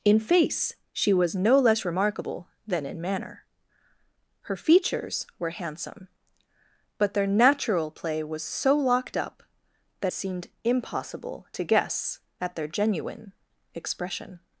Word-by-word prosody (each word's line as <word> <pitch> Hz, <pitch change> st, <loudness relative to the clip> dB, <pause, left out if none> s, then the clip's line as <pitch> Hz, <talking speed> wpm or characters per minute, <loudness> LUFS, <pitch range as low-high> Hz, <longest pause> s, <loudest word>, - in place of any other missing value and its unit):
In 210 Hz, +1 st, +7 dB
face 325 Hz, +10 st, +3 dB, 0.2 s
she 205 Hz, -, +3 dB
was 180 Hz, -1 st, +2 dB
no 220 Hz, +9 st, +6 dB
less 225 Hz, -4 st, +4 dB
remarkable 185 Hz, 0 st, -2 dB, 0.2 s
than 175 Hz, -8 st, -2 dB
in 165 Hz, -, -7 dB
manner. 190 Hz, +2 st, -5 dB, 1.0 s
Her -, -, -4 dB
features 345 Hz, +4 st, +3 dB
were 170 Hz, -, -2 dB
handsome; 170 Hz, +2 st, -8 dB, 0.9 s
but 205 Hz, -2 st, +1 dB
their 200 Hz, -1 st, +1 dB
natural 215 Hz, -, +4 dB
play 155 Hz, -1 st, -4 dB
was 155 Hz, +1 st, -6 dB
so 270 Hz, -, +2 dB
locked 255 Hz, -3 st, +1 dB
up, -, -, -5 dB, 0.6 s
that 185 Hz, -2 st, 0 dB
seemed 185 Hz, -2 st, -5 dB, 0.2 s
impossible 255 Hz, -, -3 dB
to -, -, -4 dB
guess -, -, +1 dB, 0.2 s
at 180 Hz, 0 st, -4 dB
their 155 Hz, -2 st, -3 dB
genuine 205 Hz, +3 st, -2 dB, 0.4 s
expression. 180 Hz, +1 st, -6 dB
195 Hz, 125 wpm, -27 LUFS, 175-225 Hz, 1.0 s, In